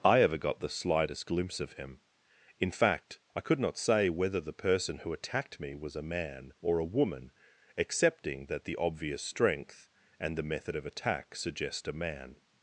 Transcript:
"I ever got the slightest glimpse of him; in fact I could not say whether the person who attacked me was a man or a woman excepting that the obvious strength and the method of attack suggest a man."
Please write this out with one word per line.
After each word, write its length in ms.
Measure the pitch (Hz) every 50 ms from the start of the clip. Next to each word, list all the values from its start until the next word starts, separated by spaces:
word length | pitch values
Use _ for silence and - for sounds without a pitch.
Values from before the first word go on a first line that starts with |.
| -
"I 180 | 92 113 131
ever 180 | 113 82 80 76
got 220 | 76 73 - -
the 60 | - 76
slightest 580 | - - - 90 82 80 80 76 71 - -
glimpse 340 | - 85 87 90 92 - -
of 140 | 76 67 -
him; 260 | - 67 67 65 - _ _ _ _ _ _ _ _ _ _ _
in 140 | _ 92 92
fact 480 | - - 117 104 85 - _ _ - _ _ _ _
I 60 | -
could 180 | - - 165 139
not 180 | 117 85 -
say 320 | - - - 113 107 104 92
whether 300 | 82 82 92 95 95 90
the 140 | 76 76 -
person 460 | - - 95 92 95 - - 78 78
who 120 | - 82
attacked 480 | 80 - - - - 131 143 - - -
me 160 | 78 69 71
was 220 | 73 76 76 -
a 40 | 78
man 520 | 76 80 85 87 85 73 67 65 65 69 - _
or 180 | - 85 85 82
a 60 | 82
woman 480 | 82 98 131 147 101 73 65 65 67 _ _ - - _ _ _ _ _
excepting 720 | - 87 - - - 170 165 - _ - 78 69 67 69
that 180 | - 78 73 _
the 140 | - -
obvious 440 | - 85 85 80 78 80 73 71 65
strength 680 | - - - - 120 104 80 69 - - - - - _ _ _ _ _ _
and 200 | _ - 82 82
the 60 | 78 78
method 340 | 78 78 73 - - 76
of 80 | 78 71
attack 500 | 73 _ - - 123 92 69 - _ -
suggest 500 | - - 87 73 - 76 67 - - -
a 60 | 82
man." 460 | 76 78 85 85 76 69 65 64 60 _ _ _ _ _